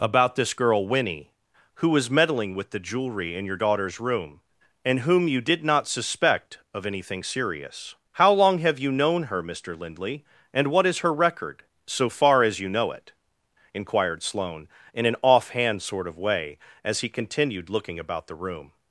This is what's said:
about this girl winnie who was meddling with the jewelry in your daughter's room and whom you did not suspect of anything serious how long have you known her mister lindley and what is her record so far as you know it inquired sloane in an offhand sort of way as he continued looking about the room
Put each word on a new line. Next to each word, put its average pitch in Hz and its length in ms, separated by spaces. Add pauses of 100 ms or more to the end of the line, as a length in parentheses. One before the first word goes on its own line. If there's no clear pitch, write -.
about 123 320
this 123 200
girl 110 320
winnie 101 420 (460)
who 165 140
was 139 200
meddling 131 460
with 95 160
the 104 80
jewelry 98 560
in 95 100
your 95 120
daughter's 101 420
room 107 420 (420)
and 131 180
whom 175 260
you 131 140
did 160 220
not 151 240
suspect - 720 (160)
of 101 140
anything 95 340
serious 85 720 (200)
how 185 180
long 196 260
have 160 220
you 139 120
known 156 340
her 95 180
mister 85 320
lindley 90 500 (260)
and 139 200
what 185 160
is 180 180
her 165 80
record 160 520 (200)
so - 240
far 139 320
as 110 180
you 95 80
know 98 240
it - 200 (640)
inquired 95 480
sloane 85 440 (240)
in 117 140
an 113 160
offhand 120 600
sort 95 240
of 80 100
way 85 400 (260)
as 107 180
he 120 80
continued 113 600
looking 95 300
about 82 260
the 82 100
room 80 360 (180)